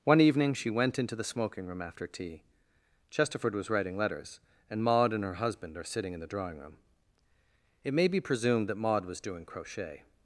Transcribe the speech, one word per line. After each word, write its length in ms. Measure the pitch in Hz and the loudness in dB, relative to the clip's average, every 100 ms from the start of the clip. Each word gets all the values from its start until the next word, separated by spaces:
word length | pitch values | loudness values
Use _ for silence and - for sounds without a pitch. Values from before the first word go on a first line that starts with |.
One 160 | - 160 | 8 8
evening 360 | 156 139 143 | 8 6 2
she 160 | 135 117 | 0 -2
went 260 | 110 127 123 | 2 2 2
into 180 | 120 | -4
the 80 | 113 | -4
smoking 440 | 107 120 110 - 92 | -4 -2 -4 -4 -8
room 140 | 90 | -8
after 260 | 87 - 87 | -8 -8 -10
tea. 340 | - 90 80 _ _ _ _ _ _ _ | -8 -10 -10 _ _ _ _ _ _ _
Chesterford 420 | - 151 - 117 | -2 0 0 -2
was 160 | 101 92 | -2 0
writing 280 | 107 92 95 | 0 0 -2
letters, 420 | 104 78 - - _ _ _ | -2 -2 -12 -20 _ _ _
and 160 | 107 | -2
Maud 300 | 117 117 120 | 4 4 4
and 100 | 110 | 2
her 120 | 98 | -4
husband 420 | 90 113 - 82 82 | -2 -2 -4 -10 -10
are 60 | |
sitting 300 | 80 117 95 | -6 -6 -6
in 60 | 87 | -8
the 60 | |
drawing 320 | 82 101 92 78 | -6 -6 -6 -8
room. 200 | 71 - _ _ _ _ _ _ _ _ _ _ | -14 -18 _ _ _ _ _ _ _ _ _ _
It 100 | 143 | -2
may 140 | 143 180 | 2 2
be 120 | 190 | 2
presumed 480 | - 123 120 117 104 | 0 0 4 4 2
that 100 | 101 | 0
Maud 280 | 110 107 | 2 2
was 160 | 90 87 | 0 -8
doing 240 | 107 87 | -8 -10
crochet. 560 | 82 92 - - 85 73 _ _ | -10 -12 -10 -8 -8 -10 _ _